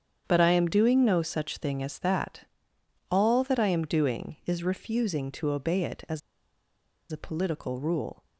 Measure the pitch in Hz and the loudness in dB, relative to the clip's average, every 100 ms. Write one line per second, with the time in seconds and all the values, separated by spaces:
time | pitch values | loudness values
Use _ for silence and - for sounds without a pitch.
0 | _ _ _ 170 170 175 170 196 233 262 | _ _ _ 4 6 4 2 4 4 4
1 | 247 180 165 160 - - 143 139 139 - | 4 2 0 -4 -6 -6 -4 -4 -6 -4
2 | 180 180 - - - _ _ _ _ _ | -2 -2 -4 -10 -20 _ _ _ _ _
3 | _ 185 214 247 262 254 208 170 156 160 | _ 2 4 2 2 0 2 0 0 2
4 | 143 117 - - - 175 175 190 - 226 | 2 0 -8 -8 -6 -2 -2 -4 -4 -2
5 | 226 160 135 - 147 143 147 190 143 - | -2 -2 -4 -4 -2 -2 -2 -2 -2 -6
6 | - 156 _ _ _ _ _ _ _ _ | -8 -8 _ _ _ _ _ _ _ _
7 | _ 156 - 160 185 151 - 127 147 170 | _ -10 -6 -4 -2 -2 -4 -4 -2 -2
8 | 110 - _ | -4 -10 _